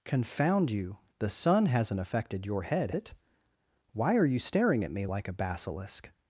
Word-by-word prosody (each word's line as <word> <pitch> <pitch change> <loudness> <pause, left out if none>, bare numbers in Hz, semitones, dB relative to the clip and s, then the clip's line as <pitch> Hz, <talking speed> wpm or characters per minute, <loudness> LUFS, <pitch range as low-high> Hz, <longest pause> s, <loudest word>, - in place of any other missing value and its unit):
"Confound 145 - +1
you! 100 -1 -5 0.2
The 105 - -2
sun 185 - +5
hasn't 115 -5 +1
affected 95 0 -4
your 100 -2 -3
head, 80 - -1
it? - - -6 0.8
Why 220 +6 +2
are 180 -9 +6
you 125 -2 +1
staring 180 - +2
at - - -7
me 100 -1 -5
like 100 +1 -5
a - - -6
basilisk?" 95 +1 -5
105 Hz, 170 wpm, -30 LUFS, 95-145 Hz, 0.8 s, are